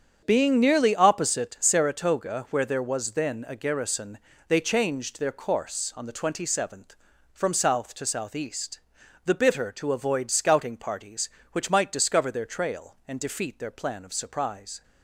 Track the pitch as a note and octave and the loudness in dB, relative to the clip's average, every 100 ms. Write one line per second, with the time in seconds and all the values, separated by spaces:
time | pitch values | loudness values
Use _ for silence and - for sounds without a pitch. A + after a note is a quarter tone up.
0 | _ _ - A3+ C#4 B3+ B3+ D#4 A#3+ G3 | _ _ 2 4 4 6 6 6 4 8
1 | F#3+ G3+ D3 - A#2+ - - F3 D3 C#3+ | 6 6 -2 -2 -4 0 2 4 2 0
2 | F3 D3 F#2 A#2+ C3 D3 C3 C3 B2+ C3 | 0 0 -2 -8 -2 -2 0 0 0 -4
3 | A#2 - D#3 A2+ A#2+ B2+ C#3+ D3 A#2 - | -2 -2 -2 -4 -10 -6 -4 -4 -4 -6
4 | G2+ G#2 _ _ _ E3 D#3+ A3+ G#3 C3+ | -8 -14 _ _ _ 2 4 0 0 -2
5 | A#2+ - C#3 - - C#3 E2 - - - | -8 -4 -6 -4 -2 -2 -2 -8 -8 -8
6 | A#2 - D#3+ D#3 E3+ - A2 F#2+ - - | -12 -4 -6 -4 -4 -4 -4 -8 -20 -20
7 | _ _ _ _ F#3+ F3+ D#3 B2 - - | _ _ _ _ 0 2 2 2 -2 -8
8 | C3+ A#2+ G#2+ D3 C3+ - - - _ _ | -6 -4 -6 -8 -6 -8 -10 -12 _ _
9 | - _ - F3+ B3+ D3 G#2+ - C#3+ C3 | -20 _ -2 4 4 2 -6 -4 -4 -2
10 | C#3 C3+ A#2+ - - D3+ C3+ A2+ - G2+ | 0 -2 0 0 4 4 2 -8 -8 -8
11 | G#2 A2 - _ _ - - G3 G3 C#3 | -10 -10 -10 _ _ -8 0 0 0 -2
12 | - E3+ C#3 A#2+ A2 - E3+ G2 E2 _ | 2 2 0 -6 -8 -4 -4 -6 -12 _
13 | - C3 C#3+ - E3 - A#2 - D3 G#2 | -12 -8 -6 -4 -6 -6 -12 -6 -8 -8
14 | F#2 - G#2+ - B2+ G2+ G2+ - _ _ | -10 -10 -8 -6 -6 -6 -16 -18 _ _